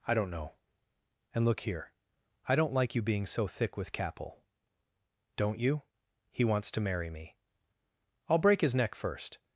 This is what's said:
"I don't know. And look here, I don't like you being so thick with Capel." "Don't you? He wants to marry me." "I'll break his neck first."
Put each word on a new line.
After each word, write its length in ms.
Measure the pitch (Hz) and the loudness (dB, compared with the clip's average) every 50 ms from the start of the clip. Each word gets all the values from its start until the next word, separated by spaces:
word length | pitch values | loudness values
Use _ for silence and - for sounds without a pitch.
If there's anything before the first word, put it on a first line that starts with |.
| _ | _
"I 60 | - 117 | 2 0
don't 180 | 110 101 92 | 0 0 0
know. 220 | 87 80 76 78 - _ _ _ _ _ _ _ _ _ _ _ _ _ _ _ - | -4 -6 -8 -8 -10 _ _ _ _ _ _ _ _ _ _ _ _ _ _ _ 0
And 120 | 117 117 | 2 2
look 160 | 117 110 - | 2 2 0
here, 320 | - 110 92 80 - - _ _ _ _ _ _ _ _ _ _ _ | -2 -6 -6 -6 -8 -14 _ _ _ _ _ _ _ _ _ _ _
I 80 | - 131 | 0 2
don't 180 | 139 160 - 123 | 2 2 0 2
like 220 | 131 127 123 - | 0 0 2 0
you 60 | 120 | 0
being 240 | 104 110 104 101 101 | 0 0 0 0 0
so 220 | - - - 107 | -2 0 0 -2
thick 300 | 92 - - 120 104 - | -2 0 -2 -2 -2 -2
with 140 | - 92 - | -6 -6 -6
Capel." 520 | - - 95 82 - - - - - _ _ _ _ _ _ _ _ _ _ _ _ _ _ _ _ _ _ _ _ | -4 -4 -4 -4 -4 -8 -12 -12 -12 _ _ _ _ _ _ _ _ _ _ _ _ _ _ _ _ _ _ _ _
"Don't 240 | - 107 104 107 104 | 0 0 0 0 0
you? 240 | 120 131 151 147 _ _ _ _ _ _ _ _ _ _ | 0 0 0 0 _ _ _ _ _ _ _ _ _ _
He 120 | _ - 123 | _ 0 2
wants 280 | 113 107 104 104 - | 2 2 2 0 -2
to 100 | - 113 | -2 -2
marry 280 | 107 98 92 87 85 82 | -2 0 -2 -2 -4 -4
me." 280 | 82 78 80 - _ _ _ _ _ _ _ _ _ _ _ _ _ _ _ _ _ _ _ | -8 -10 -12 -14 _ _ _ _ _ _ _ _ _ _ _ _ _ _ _ _ _ _ _
"I'll 100 | - 160 | 0 0
break 240 | 165 160 202 208 196 | 4 6 4 4 4
his 140 | - 135 117 | 4 2 4
neck 200 | 127 120 107 - | 2 2 0 -2
first." 420 | - - 92 69 - - - - - _ _ _ | -4 -4 -4 -4 -4 -10 -12 -12 -16 _ _ _